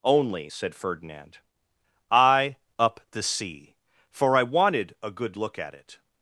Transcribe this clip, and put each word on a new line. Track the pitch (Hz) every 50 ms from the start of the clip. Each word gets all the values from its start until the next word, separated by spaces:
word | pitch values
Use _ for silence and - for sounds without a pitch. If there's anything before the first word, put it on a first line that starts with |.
| -
"Only," | 127 143 147 139 117 95 85 73
said | 78 - - 104 90 82
Ferdinand, | - - 92 87 76 80 80 76 73 73 78 - - _ _ _ _ _ _ _ _ _ _ _ _ _ _
"I | 113 123 127 131 135 135 135 139 135 _ _ _ _
up | - 117 113 - - _ _
the | - 110 104
sea, | - - - 110 90 78 71 73 _ _ _ _ _ _ _ _ _
for | _ - 143 131 131
I | 131 123
wanted | 120 135 170 190 202 170 120 98 87 - _
a | - 107
good | 95 - 120 107 90
look | 101 107 104 -
at | - 82 73 71
it." | 71 _ _ - _ _ _ _ _